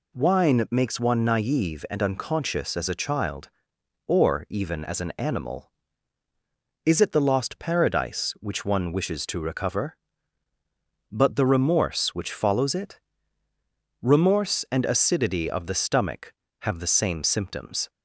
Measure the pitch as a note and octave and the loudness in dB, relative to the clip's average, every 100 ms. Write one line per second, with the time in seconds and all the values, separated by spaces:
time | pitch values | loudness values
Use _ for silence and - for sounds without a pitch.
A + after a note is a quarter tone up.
0 | _ C3 D3+ F#3+ E3+ B2 A2 B2+ B2+ - | _ 0 2 4 6 4 2 0 0 0
1 | A#2+ A#2 A#2 A2+ G#2+ C#3+ F2+ D2+ - G2+ | 2 2 2 2 2 0 0 -4 -6 -2
2 | G2+ F#2+ - D#3+ C3+ D2+ C#2+ E2+ E2+ F2+ | -2 -2 -4 -4 -2 -4 -4 -4 -4 -4
3 | - C#3+ E2+ C#2+ - _ _ _ _ _ | -4 -2 -2 -4 -14 _ _ _ _ _
4 | - F3+ A2+ D2 D#2+ G#2 F2 D#2 D2+ F2 | 0 4 4 2 -4 -4 -2 -4 -4 -4
5 | F2 - C#3+ A2 A#1+ C2 _ _ _ _ | -6 -4 -4 -4 -6 -10 _ _ _ _
6 | _ _ _ _ _ _ _ _ - D#3+ | _ _ _ _ _ _ _ _ 0 4
7 | G3+ D#3 C#3+ C3+ - - - F3 C3+ E2+ | 4 4 2 2 -2 -8 -2 2 2 2
8 | B1 - - - G#2 - G2 G2+ F2 F2+ | -2 -6 -8 -6 -6 -4 0 0 0 -2
9 | - D#2 - F2 D#2 - F#2 G2 D3 _ | -4 -6 -6 -4 -4 -4 -4 -2 -6 _
10 | _ _ _ _ _ _ _ _ _ _ | _ _ _ _ _ _ _ _ _ _
11 | _ G#2+ C3+ A2+ C3 C3 C3+ E3+ D2+ - | _ 0 2 4 4 4 4 2 0 -2
12 | - F2 - - G#2 G2+ C#3 F3+ G3 - | -4 -6 -8 0 2 2 0 -2 -8 -16
13 | _ _ _ _ _ _ _ _ _ _ | _ _ _ _ _ _ _ _ _ _
14 | A#2+ D3 F3+ G3+ G3+ - - C3 A#2+ B2 | 4 6 6 2 0 -6 -2 0 2 0
15 | - E3 A2 F2+ D#2+ F2+ F2 F#2 - C3+ | 0 0 0 0 -2 -4 -4 -4 0 0
16 | F#2+ A#1+ - _ _ _ - F2 F2 - | 0 -6 -16 _ _ _ -6 -4 0 0
17 | G2+ E2 - - E2 D#2 - - - _ | 0 -2 -2 -2 -4 -8 -8 -10 -10 _